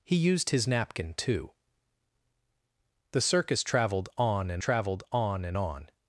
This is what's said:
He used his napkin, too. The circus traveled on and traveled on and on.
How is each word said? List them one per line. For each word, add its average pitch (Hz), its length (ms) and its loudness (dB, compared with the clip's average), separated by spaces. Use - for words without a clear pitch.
He - 120 2
used 175 340 2
his 123 180 2
napkin, 107 460 -2
too. 87 380 -2
The 131 100 2
circus 165 420 2
traveled 101 540 0
on 101 320 0
and 87 140 -4
traveled 101 540 0
on 101 320 0
and 90 140 -4
on. 76 320 -4